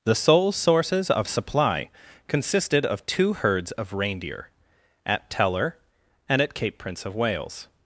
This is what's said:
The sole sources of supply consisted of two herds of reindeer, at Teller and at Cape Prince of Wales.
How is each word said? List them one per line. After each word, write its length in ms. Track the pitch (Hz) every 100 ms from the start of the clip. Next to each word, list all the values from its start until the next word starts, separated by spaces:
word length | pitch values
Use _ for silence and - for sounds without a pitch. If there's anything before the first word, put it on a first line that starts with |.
The 120 | -
sole 360 | 110 - 165 196
sources 600 | 196 - 165 160 185 185
of 160 | - 107
supply 640 | - - 143 135 78 62 - - - -
consisted 600 | 147 - 202 - 143 139
of 180 | 101
two 280 | - - 190
herds 380 | 208 107 95 87
of 200 | - 107
reindeer, 560 | 98 101 95 85 52 - _ _ _ _ _
at 240 | - 104 _
Teller 480 | - 98 92 147 - _ _ _ _ -
and 140 | 135
at 140 | 147
Cape 240 | - 107 -
Prince 260 | 95 87
of 80 | 98
Wales. 540 | 104 117 87 - - - _